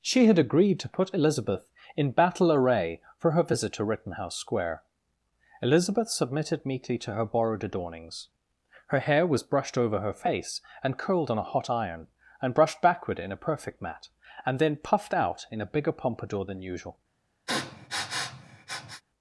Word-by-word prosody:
She 255 -2 +6
had 220 -6 +8
agreed 175 +6 +5
to - - -7
put 190 +1 -1
Elizabeth 155 -4 +1 0.2
in 145 -3 +1
battle 175 +5 +5
array 125 - +3 0.2
for 165 - +3
her 170 +2 +4
visit 110 -9 -1
to 110 - -3
Rittenhouse 110 0 -5
Square. - - -3 0.8
Elizabeth 180 - +3
submitted 155 - -1
meekly 125 -2 -3
to - - -7
her 115 +1 -1
borrowed 110 -2 0
adornings. 85 -3 -9 0.6
Her 140 - +2
hair 150 +5 +4
was 130 -7 +1
brushed 140 -2 -1
over 110 -5 +2
her - - -3
face, - - -3 0.2
and 135 -1 -2
curled 170 -8 0
on 115 - 0
a 105 - -4
hot - - -2
iron, 105 -10 -3 0.3
and 130 -2 -1
brushed 155 0 +5
backward 175 0 +3
in - - -7
a - - -7
perfect - - -5
mat, - - -11 0.3
and 130 +1 -1
then 155 -1 +3
puffed 205 +7 0
out - - -1
in 110 -1 -6
a - - -9
bigger 150 +2 0
pompadour 110 -7 -4
than 95 -1 -10
usual. 90 -2 -10
140 Hz, 160 wpm, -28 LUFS, 110-165 Hz, 0.8 s, had